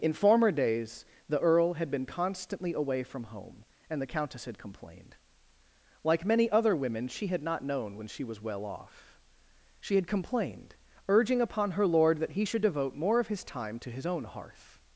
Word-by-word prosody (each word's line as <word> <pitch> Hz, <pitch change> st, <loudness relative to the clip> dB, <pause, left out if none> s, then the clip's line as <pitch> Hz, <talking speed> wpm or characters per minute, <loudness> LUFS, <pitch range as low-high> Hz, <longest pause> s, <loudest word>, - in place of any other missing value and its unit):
In 160 Hz, 0 st, +2 dB
former 220 Hz, +4 st, +6 dB
days 115 Hz, -, -1 dB, 0.2 s
the 145 Hz, -1 st, +1 dB
earl 170 Hz, +2 st, +5 dB
had 165 Hz, 0 st, -4 dB
been 130 Hz, -2 st, -2 dB
constantly 180 Hz, -1 st, -4 dB
away 135 Hz, -4 st, -1 dB
from 125 Hz, -1 st, -10 dB
home, 105 Hz, -2 st, -15 dB, 0.2 s
and 155 Hz, -3 st, -4 dB
the 135 Hz, -, -4 dB
countess 135 Hz, -2 st, -5 dB
had 120 Hz, -5 st, -9 dB
complained. 95 Hz, -5 st, -16 dB, 0.9 s
Like 165 Hz, +2 st, +2 dB
many 230 Hz, +2 st, +4 dB
other 220 Hz, -2 st, +4 dB
women 125 Hz, -4 st, -3 dB
she 130 Hz, +11 st, -5 dB
had 180 Hz, -4 st, -2 dB
not 165 Hz, +1 st, -3 dB
known 135 Hz, -8 st, -4 dB
when 110 Hz, +1 st, -10 dB
she 125 Hz, -, -8 dB
was 115 Hz, -4 st, -9 dB
well 105 Hz, -2 st, -6 dB
off. 105 Hz, -, -13 dB, 0.6 s
She 200 Hz, -, -2 dB
had 190 Hz, -3 st, +3 dB
complained, 205 Hz, +5 st, -3 dB, 0.3 s
urging 225 Hz, +5 st, +5 dB
upon 210 Hz, -4 st, 0 dB
her 205 Hz, +3 st, +2 dB
lord 160 Hz, -2 st, +5 dB
that 160 Hz, -, -3 dB
he 210 Hz, +3 st, 0 dB
should 220 Hz, +1 st, -1 dB
devote 145 Hz, -11 st, +1 dB
more 200 Hz, +11 st, +2 dB
of 240 Hz, -, 0 dB
his 210 Hz, -3 st, -4 dB
time 115 Hz, -4 st, -7 dB
to 125 Hz, -, -10 dB
his 130 Hz, +7 st, -7 dB
own 175 Hz, -8 st, -2 dB
hearth. 110 Hz, -, -15 dB
160 Hz, 195 wpm, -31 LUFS, 125-195 Hz, 0.9 s, former